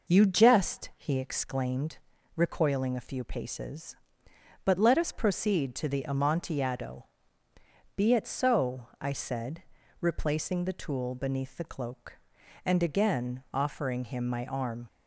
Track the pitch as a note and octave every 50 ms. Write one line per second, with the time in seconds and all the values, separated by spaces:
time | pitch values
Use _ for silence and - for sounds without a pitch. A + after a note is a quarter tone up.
0 | _ - E3+ G3 G#3+ G3 F3+ - G#3+ B3 B3+ G3 - - - - - - - _
1 | - - C#3 C3 C3 _ - - - - - C3+ C3 B2+ B2+ B2+ C#3+ D#3 - -
2 | - _ _ _ _ _ - - E3+ - - - E3 D3 C#3 C3 C3 C3 B2+ B2
3 | - - C#3 B2+ B2 - - B2 C3 - - - A#2+ A#2 C#3 D#3+ - - - _
4 | _ _ _ _ _ - - - - - - - - G3+ F#3 D#3 G#3 A3+ C4 D#4+
5 | E4+ - - - - G#3 F#3 - - G#3 G#3 E3+ C#3 C3 B2 - - C#3+ C3+ C#3
6 | - C#3+ C#3 C#3 C#3 D3 D#3+ F3 - - D#3+ C#3+ C3+ C3 B2+ - A#2+ A#2+ B2+ B2+
7 | - _ _ _ _ _ _ _ _ _ _ - - _ _ - _ - _ -
8 | G#3 A3 B3 A3 - - - - - B3+ B3 F3 C3 B2 B2+ C3 A2+ - - _
9 | - C#3+ C#3 - - - B2+ A#2 A#2 B2+ D#3+ E3+ - - - _ _ _ _ -
10 | - E3+ D#3+ - - D#3 D3 D#3 - - F3+ F3 F3+ F3 F#3 - - - C#3+ C3
11 | B2 B2 B2+ B2+ C3+ C3+ C3+ C3+ C3 - - - D#3+ _ - - B2+ A#2+ C3 _
12 | _ - - _ _ _ _ _ - - - - - F3 F#3 F3 E3+ D#3+ C#3+ F#3+
13 | G#3+ G#3+ D#3+ B2 B2 B2 B2 C3 - _ - C3+ C#3+ D3 - - D3+ C3 B2 B2
14 | B2 G#2+ B2+ B2 B2 B2 B2 A#2+ A#2+ - C3 C3+ C3 B2 A2+ A#2+ A#2+ A2+ _ _
15 | _